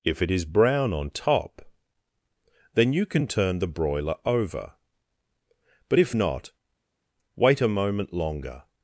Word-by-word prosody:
If - - -1
it 90 +1 0
is 90 -2 0
brown 115 - +3
on 75 -2 -5
top, - - -1 1.1
then 120 +3 +4
you 185 +7 +1
can 160 -7 -1
turn 95 -5 0
the 95 - -1
broiler 75 -1 -3
over, 115 -7 -2 1.2
but - - +5
if 180 -9 +4
not, 100 - -2 0.9
wait 130 +2 +4
a 120 - +4
moment 100 -1 -2
longer. 80 -5 -6
100 Hz, 135 wpm, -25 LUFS, 80-120 Hz, 1.2 s, but